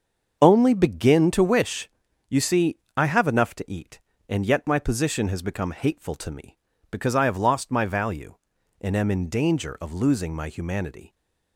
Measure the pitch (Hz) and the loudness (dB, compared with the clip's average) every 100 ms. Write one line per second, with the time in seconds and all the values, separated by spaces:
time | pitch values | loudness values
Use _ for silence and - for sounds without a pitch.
0 | _ _ _ _ 156 214 254 208 170 85 | _ _ _ _ 6 8 4 2 0 2
1 | 120 160 165 196 185 240 147 - - _ | 4 6 4 2 2 2 -2 -8 -14 _
2 | _ _ _ 135 - 180 165 - _ - | _ _ _ -2 2 0 0 -4 _ -2
3 | 147 196 175 117 117 - - 92 - - | 0 2 2 2 0 -4 -10 -10 -12 -20
4 | _ _ - 101 98 139 - 147 - 117 | _ _ -4 -2 0 0 0 -2 -2 -2
5 | 151 - 101 95 95 - 90 85 139 - | -2 -2 -4 -4 -6 -6 -6 -4 -4 -4
6 | - 76 - 69 - _ _ _ _ 107 | -10 -10 -10 -12 -16 _ _ _ _ -4
7 | 127 131 135 95 113 135 - 123 104 101 | -2 0 0 2 0 0 -2 -4 -2 -2
8 | 110 78 58 _ _ _ _ _ 98 104 | -4 -6 -12 _ _ _ _ _ -4 -2
9 | 104 95 87 110 160 160 76 - 80 85 | 0 -2 -2 -2 0 -2 -4 -12 -12 -2
10 | 131 123 87 80 78 - 85 98 85 62 | 0 0 -2 -6 -8 -8 -6 -6 -6 -12
11 | 52 _ _ _ _ | -20 _ _ _ _